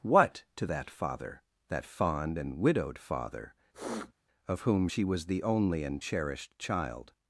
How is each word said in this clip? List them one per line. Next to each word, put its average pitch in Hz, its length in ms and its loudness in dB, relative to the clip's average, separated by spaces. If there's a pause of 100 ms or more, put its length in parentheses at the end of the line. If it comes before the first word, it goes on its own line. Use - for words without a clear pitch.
What, 151 440 4 (100)
to - 100 -4
that 78 240 -6
father, - 540 -6 (240)
that - 180 -4
fond 80 540 0
and 69 220 -6
widowed 92 380 2
father, 58 560 -6 (960)
of 92 140 -2
whom 95 260 4
she 95 180 0
was 92 220 0
the 90 180 -2
only 101 400 4
and 71 200 -4
cherished - 580 -4
child! 71 540 -4 (160)